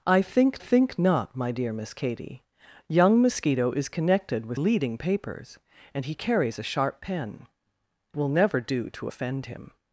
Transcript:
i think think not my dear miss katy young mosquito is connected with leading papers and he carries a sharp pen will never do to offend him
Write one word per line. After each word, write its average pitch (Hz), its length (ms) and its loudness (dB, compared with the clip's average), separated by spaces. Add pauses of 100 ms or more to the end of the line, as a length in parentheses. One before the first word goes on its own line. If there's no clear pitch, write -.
i 185 140 6
think 262 420 2
think 254 440 2
not 170 380 2
my 123 140 -2
dear 120 220 -2
miss 110 200 -8
katy - 500 -8 (460)
young 185 320 6
mosquito 135 520 2
is - 160 -4
connected 165 560 0
with 117 140 -6
leading 143 400 0
papers - 640 -6 (340)
and 139 120 -6
he 151 100 -6
carries 170 440 -2
a 110 40 -8
sharp - 380 -4
pen 156 460 -8 (680)
will 143 120 0
never 160 320 2
do 117 300 -4
to - 180 -8
offend 127 420 -6
him - 240 -14 (200)